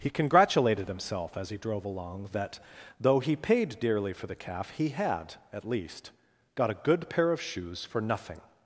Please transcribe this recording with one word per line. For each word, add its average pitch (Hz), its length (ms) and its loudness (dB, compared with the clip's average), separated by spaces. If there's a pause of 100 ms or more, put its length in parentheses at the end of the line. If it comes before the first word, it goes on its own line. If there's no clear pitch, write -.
He 147 80 -2
congratulated 139 760 6
himself, 92 500 -6
as 98 120 -6
he 104 80 -8
drove 104 280 -4
along, 95 460 -8
that, 101 280 -6 (400)
though 135 200 6
he 147 160 0
paid 190 440 2
dearly 104 340 0
for - 120 -10
the 87 100 -8
calf, 92 360 -8
he 156 180 -2
had, 127 460 -2 (180)
at 104 100 -8
least, 107 460 -6 (460)
got 113 160 2
a 107 80 -6
good 165 280 2
pair 170 240 2
of 165 80 0
shoes 90 460 -8
for - 160 -4
nothing. 107 400 -4 (240)